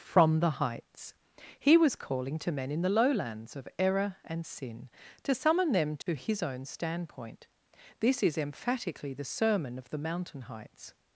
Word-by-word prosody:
From 160 -3 +6
the 170 +1 +4
heights. 135 -5 -5 0.5
He 310 +4 +9
was 320 -6 +5
calling 135 +3 -4
to 175 - -2
men 135 -2 -4
in 155 +3 -1
the 185 - +2
lowlands 195 - +1
of 135 - -10
error 190 +1 +1
and 165 0 -6
sin, 125 -1 -10 0.3
to 270 - +1
summon 320 +2 +3
them 150 -1 +2
to 165 +4 -3
His 210 - -3
own 135 -6 -4
standpoint. 160 -6 -7 0.5
This 255 +4 +2
is 155 - +3
emphatically 155 - -3
the 140 +2 -7
sermon 165 - 0
of 125 -1 -13
the 150 - -5
mountain 165 -2 -5
heights. 115 -4 -13
160 Hz, 165 wpm, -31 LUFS, 135-200 Hz, 0.5 s, He